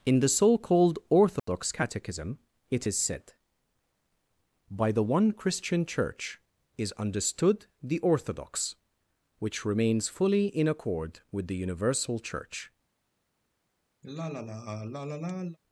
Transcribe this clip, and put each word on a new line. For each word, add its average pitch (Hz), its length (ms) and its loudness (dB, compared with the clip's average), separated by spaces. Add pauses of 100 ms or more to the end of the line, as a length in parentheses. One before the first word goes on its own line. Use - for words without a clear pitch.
In 131 160 6
the 135 100 4
so 226 280 6
called 175 400 4 (120)
Orthodox 170 600 2
catechism 101 720 -6 (320)
it 123 160 0
is 101 140 -2
said: - 340 -4 (1400)
By 110 220 0
the 107 120 2
one 170 280 4
Christian 180 560 -2
Church - 520 -4 (380)
is 104 220 -4
understood 107 680 0 (180)
the 135 180 -2
Orthodox, - 760 -2 (640)
which - 260 -6
remains 110 420 2
fully 202 420 2
in 156 200 0
accord 87 540 -4 (100)
with 98 160 -4
the 95 80 -4
Universal 92 640 -2
Church. - 540 -12 (3000)